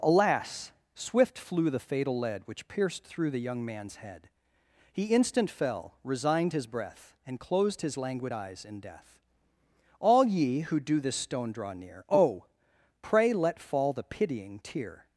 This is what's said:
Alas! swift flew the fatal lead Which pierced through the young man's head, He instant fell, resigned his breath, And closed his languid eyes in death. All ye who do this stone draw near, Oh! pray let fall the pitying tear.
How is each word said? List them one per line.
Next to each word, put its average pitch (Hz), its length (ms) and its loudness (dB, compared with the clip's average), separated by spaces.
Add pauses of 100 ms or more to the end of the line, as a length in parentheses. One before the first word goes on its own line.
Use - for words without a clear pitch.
Alas! 170 680 4 (240)
swift - 420 2
flew 165 320 0
the 131 100 -2
fatal 139 380 -2
lead 110 280 -4
Which - 220 -14
pierced 190 360 -2
through 160 280 -4
the 127 100 -2
young 120 220 -4
man's 107 340 -8
head, 95 340 -18 (600)
He 196 140 -4
instant 226 460 4
fell, 101 520 -4
resigned 151 500 0
his 139 120 -2
breath, 113 600 -10
And 127 120 -10
closed 196 440 0
his 143 160 -4
languid 131 340 -6
eyes 98 340 -10
in 104 160 -12
death. 92 400 -18 (800)
All 247 240 6
ye 151 360 2
who 160 180 -2
do 147 220 0
this 135 160 -4
stone 120 360 -6
draw 101 200 -6
near, 90 360 -14
Oh! 151 380 4 (560)
pray 226 300 4
let 170 260 0
fall 139 340 -2
the 127 120 -6
pitying 101 560 -6
tear. 98 460 -10 (100)